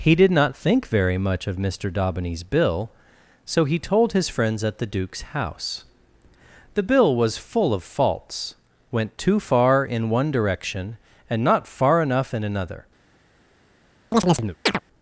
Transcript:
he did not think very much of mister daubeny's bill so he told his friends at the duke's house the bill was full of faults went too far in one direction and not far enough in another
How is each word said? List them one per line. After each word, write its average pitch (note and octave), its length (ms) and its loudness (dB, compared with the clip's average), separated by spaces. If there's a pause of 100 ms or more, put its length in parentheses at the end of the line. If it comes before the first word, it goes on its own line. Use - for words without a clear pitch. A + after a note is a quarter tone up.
he D#3 140 4
did F#3 160 4
not D3 240 2
think B3 320 0
very F#2 320 2
much F#2+ 260 -2
of F#2+ 140 -4
mister G2 320 -4
daubeny's F2+ 500 -4
bill G#2+ 500 -2 (540)
so E3 200 0
he D3 120 -2
told A3+ 360 0
his F#3 160 0
friends A2 340 -2
at G#2+ 160 -4
the A#2+ 80 -4
duke's F#2+ 340 -6 (120)
house - 500 -8 (920)
the G#3 80 -2
bill G3+ 340 4
was A#2 220 0
full G3+ 340 -2
of F#2+ 120 -2
faults - 720 -4 (360)
went A2 260 -4
too G#3 220 0
far C3 460 2
in A2+ 240 -4
one B2+ 220 0
direction G#2 680 -4 (320)
and A2+ 140 -2
not F3+ 240 2
far D3+ 340 2
enough C3 320 -2
in A2 100 -4
another G2 420 -6 (2250)